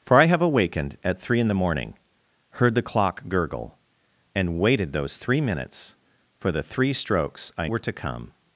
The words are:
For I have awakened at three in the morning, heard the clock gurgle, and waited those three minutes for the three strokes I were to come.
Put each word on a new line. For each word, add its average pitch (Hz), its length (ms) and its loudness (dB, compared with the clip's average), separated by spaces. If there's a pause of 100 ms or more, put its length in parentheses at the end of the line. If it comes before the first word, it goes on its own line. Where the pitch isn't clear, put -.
For 131 140 6
I 156 60 8
have 165 160 4
awakened 92 640 0
at 90 180 -2
three 120 180 2
in 117 80 2
the 104 60 2
morning, 82 440 -2 (540)
heard 120 220 4
the 117 80 2
clock 101 460 -2
gurgle, 73 500 -4 (560)
and 87 260 0
waited 104 320 2
those 71 240 -4
three 139 260 -2
minutes - 540 -6 (420)
for 95 140 -2
the 78 100 -2
three 131 320 -2
strokes - 640 -2
I 82 100 -4
were 113 140 -2
to 127 140 -6
come. 58 400 -10 (220)